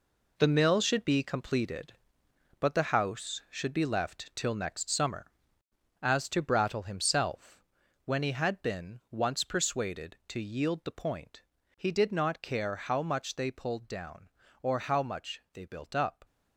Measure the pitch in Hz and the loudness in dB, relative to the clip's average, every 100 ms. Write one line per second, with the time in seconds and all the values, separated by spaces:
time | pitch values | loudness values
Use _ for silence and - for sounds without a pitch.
0 | _ _ _ _ 151 147 156 196 208 233 | _ _ _ _ 4 6 6 4 2 0
1 | - 139 - 135 - 131 113 82 - - | 2 0 0 -8 -2 -2 -2 -6 -10 -20
2 | _ _ _ _ _ _ 143 165 151 117 | _ _ _ _ _ _ 0 0 2 2
3 | 101 90 - - _ - 135 147 151 107 | 2 -4 -8 -10 _ -6 -4 -2 0 0
4 | 85 - - - 123 110 87 - - - | -2 -8 -12 -4 -2 -2 -4 -4 -2 0
5 | 147 90 - _ _ _ _ _ _ _ | 0 -2 -14 _ _ _ _ _ _ _
6 | 127 139 - 180 151 120 107 113 92 95 | 2 2 2 -2 4 4 4 0 -6 0
7 | - 147 104 - - - _ _ _ _ | 2 4 2 -4 -16 -20 _ _ _ _
8 | - 135 143 127 165 196 - 95 87 120 | -2 0 0 2 0 2 -2 -2 -8 -14
9 | _ 113 120 139 - 139 - 127 101 82 | _ 0 0 0 -2 0 0 0 -2 -4
10 | 80 - - 120 104 117 151 170 - - | -10 -14 -8 -6 -4 0 0 0 -6 -6
11 | 165 98 - - _ _ _ _ 190 180 | -4 -4 -10 -20 _ _ _ _ -2 2
12 | 208 180 156 165 - 120 104 101 - 131 | 2 2 0 -2 -4 -2 -2 -4 -2 0
13 | 165 135 - - 131 - 123 117 117 101 | 0 -2 -2 -4 -4 -4 -6 -6 -6 -10
14 | 82 - 98 _ _ _ 127 127 - 143 | -10 -14 -20 _ _ _ 0 0 2 2
15 | 135 90 - - _ - 92 85 76 147 | 2 -4 -8 -14 _ -14 -12 -12 -4 -2
16 | 131 _ - _ _ | -2 _ -20 _ _